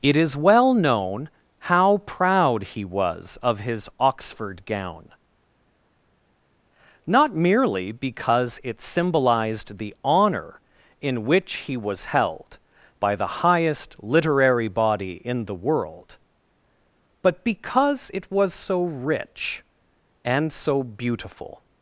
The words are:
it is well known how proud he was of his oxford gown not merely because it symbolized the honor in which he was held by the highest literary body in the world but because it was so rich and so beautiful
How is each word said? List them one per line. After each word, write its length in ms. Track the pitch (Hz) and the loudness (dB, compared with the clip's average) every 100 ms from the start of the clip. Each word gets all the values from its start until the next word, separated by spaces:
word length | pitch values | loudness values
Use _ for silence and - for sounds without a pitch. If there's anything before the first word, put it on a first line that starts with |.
it 160 | 143 143 | 4 2
is 180 | 165 | 0
well 380 | 143 170 226 262 | 2 6 6 6
known 560 | 247 156 113 92 101 156 _ _ _ | 4 2 2 -2 -6 -10 _ _ _
how 340 | - 175 190 202 | 0 4 4 2
proud 640 | 202 - 185 190 151 113 | -2 -2 2 4 2 0
he 200 | 95 - | -6 -10
was 540 | 95 95 92 82 85 - | -6 -2 -2 -2 -12 -4
of 160 | 123 104 | -2 -2
his 280 | 120 113 - - | -4 -6 -8 0
oxford 680 | 131 - - - 104 92 | 0 0 -14 -10 -10 -10
gown 440 | - 101 92 80 - _ _ _ _ _ _ _ _ _ _ _ _ _ _ _ _ _ _ _ - | -6 -6 -6 -10 -20 _ _ _ _ _ _ _ _ _ _ _ _ _ _ _ _ _ _ _ 2
not 300 | 233 302 160 | 4 4 2
merely 560 | 175 214 247 95 92 | 4 4 2 0 -4
because 680 | 113 135 - - 120 123 - | -6 -8 -4 2 2 2 -4
it 160 | 127 110 | -10 -10
symbolized 1000 | - - 175 160 127 117 110 110 - 98 | -4 -2 0 2 4 2 0 -4 -10 -10
the 160 | 107 - | -10 -6
honor 600 | 135 165 208 120 76 - _ _ _ _ | 0 4 4 0 -8 -20 _ _ _ _
in 240 | 143 123 110 | -4 -4 2
which 280 | 180 - - - | 0 0 -10 -6
he 100 | 127 | -6
was 300 | 104 95 - | -4 -6 0
held 520 | 143 101 80 - - _ _ _ _ | 0 0 -2 -18 -20 _ _ _ _
by 160 | 101 | 0
the 280 | 101 95 - | 0 -4 0
highest 540 | 175 175 165 147 - - | 2 4 2 -2 -10 -14
literary 680 | 104 156 156 139 131 120 113 | 0 2 2 4 4 4 0
body 520 | 98 110 104 95 87 | 0 2 0 -4 -8
in 220 | 120 123 | -6 -6
the 100 | 107 | -4
world 640 | 92 107 151 80 82 - - _ _ _ _ _ _ _ _ _ _ | -6 -2 -2 -4 -10 -20 -20 _ _ _ _ _ _ _ _ _ _
but 220 | 190 175 | 0 0
because 680 | 240 208 - 254 285 277 - | -4 -4 -2 2 2 -2 -6
it 180 | 190 - | -10 -4
was 220 | 196 196 | 0 0
so 280 | - - 185 | -2 -4 -2
rich 840 | 180 139 131 151 - - - - _ _ _ _ _ _ | -2 -4 -4 -4 -4 -10 -10 -10 _ _ _ _ _ _
and 260 | 123 131 156 | -2 0 -2
so 320 | - - 139 | -4 -2 -2
beautiful 800 | 127 104 120 117 101 - - - _ _ | -4 -6 -4 -4 -8 -14 -16 -16 _ _